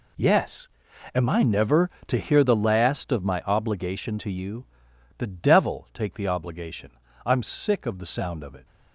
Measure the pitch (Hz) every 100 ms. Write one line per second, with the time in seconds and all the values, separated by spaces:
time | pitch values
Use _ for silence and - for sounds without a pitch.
0 | _ - 127 202 - - - _ _ -
1 | - 131 123 202 131 101 107 151 180 -
2 | - 113 - 147 131 110 107 110 120 143
3 | - 117 95 104 - 104 110 98 90 95
4 | - 107 104 92 95 113 - _ _ _
5 | _ - 117 90 143 175 127 73 - -
6 | 107 - 98 90 87 82 82 - - _
7 | _ _ - 127 110 - - 202 131 95
8 | 87 - 90 82 73 67 - _ _